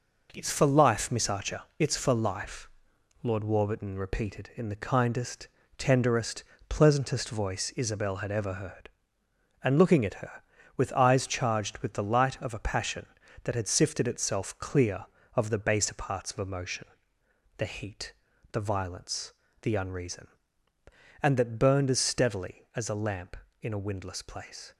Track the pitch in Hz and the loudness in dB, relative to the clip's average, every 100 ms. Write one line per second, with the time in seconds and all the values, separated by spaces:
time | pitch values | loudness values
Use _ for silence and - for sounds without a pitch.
0 | _ _ _ - - - 147 143 139 104 | _ _ _ -10 -8 2 4 8 6 4
1 | - 120 - 98 - 107 - _ 147 - | -2 -2 -2 -4 -6 -10 -12 _ -2 0
2 | - 117 110 95 - - - - _ _ | 2 2 2 -2 -8 -12 -18 -20 _ _
3 | _ _ 123 110 107 107 104 110 104 95 | _ _ -2 -2 2 2 2 -2 -6 -6
4 | 95 - 107 - - - 110 104 - 131 | -4 -2 -4 -6 -14 -10 -8 -8 0 2
5 | 120 120 120 - - _ _ - - 127 | 2 0 -6 -10 -18 _ _ -6 4 4
6 | 120 117 113 - - _ - - 151 143 | 6 2 0 -10 -16 _ -10 6 6 6
7 | 127 127 - 110 101 95 - - 110 104 | 0 -4 -4 -2 -2 -4 -6 -4 -4 -2
8 | 104 95 101 104 104 92 92 - - _ | -2 -2 -2 -2 -2 -6 -10 -14 -20 _
9 | _ _ _ _ _ _ 131 139 180 160 | _ _ _ _ _ _ 2 6 6 6
10 | 98 - - - _ _ - - 127 - | 2 -4 -14 -16 _ _ -12 -2 0 6
11 | 127 131 - - 123 107 101 - - - | 6 6 2 -2 0 0 -4 -6 -6 -4
12 | 104 120 131 - 131 107 - 120 - 90 | 0 2 2 0 -10 -6 -2 -2 -4 -8
13 | - _ - - - 120 104 - 156 - | -12 _ -20 -10 -4 -4 -2 2 2 2
14 | 120 - - 101 - - - 147 117 92 | -2 -2 -4 -4 -4 -12 0 2 2 0
15 | - _ _ - 110 107 110 107 - - | -12 _ _ -2 0 0 2 0 0 -6
16 | - 95 - - 95 92 87 - - _ | -8 -6 -6 -8 -8 -8 -8 -10 -12 _
17 | _ _ _ _ _ - 104 - 101 - | _ _ _ _ _ -8 -8 -8 -14 -12
18 | - _ _ _ _ 120 104 98 92 92 | -16 _ _ _ _ -4 0 0 -2 -8
19 | - - - _ _ _ - 104 92 92 | -8 -8 -8 _ _ _ -2 -2 -2 -8
20 | 87 - - _ _ _ _ _ - _ | -8 -12 -16 _ _ _ _ _ -20 _
21 | - - 147 127 120 113 135 139 135 127 | -20 -2 2 2 0 4 4 6 4 2
22 | - - 123 101 95 - _ - 110 104 | 0 2 0 0 -8 -14 _ -8 -4 -4
23 | 107 95 90 - - _ 120 104 101 98 | -2 -4 -8 -16 -20 _ -6 -4 -4 -6
24 | 90 - - 98 - - - | -8 -12 -12 -14 -14 -18 -18